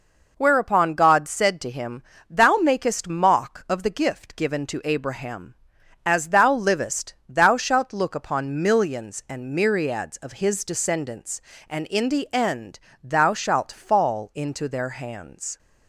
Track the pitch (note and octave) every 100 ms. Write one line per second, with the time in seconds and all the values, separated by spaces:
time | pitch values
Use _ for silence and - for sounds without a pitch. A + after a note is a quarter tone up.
0 | _ _ _ _ C#4+ C4+ A3 G3 E3 D#3
1 | E3 D#3 D3 - G3+ F#3 B2+ B2+ A#2+ A#2+
2 | _ - _ E3+ A#3+ G#4 D#4 C4 A#3+ -
3 | F3+ E3+ F#3 D3 - - - F#3 G3+ F#3
4 | D4 - - - D3+ D3 C#3+ D3+ D3+ D3+
5 | C#3 C3 B2+ A2+ F2 _ _ _ _ _
6 | E3+ F3 D#3 G3 A#3 C4+ G3 F3 G#2+ -
7 | - _ - C3 F3 B3 - C4 C4+ G3+
8 | F3+ - - C#3 C#3 C#3+ F3+ A3+ F#3 B2+
9 | G#2+ - - C3 B2+ D3 G#3+ G#3 D3 A2+
10 | E2+ - C3+ - G3 G3 - E3+ - E3
11 | C3 A2+ - - _ - - D#3 D#3 G#3
12 | B3 C#4+ - B3 A3 B2+ G#2+ - _ _
13 | B2+ D#3 D#3 G#3+ - D3 - - - G#3
14 | D3+ A2 G#2 - D3 C#3 D3 C3 B2+ B2+
15 | B2 A2 D#2 - - - _ _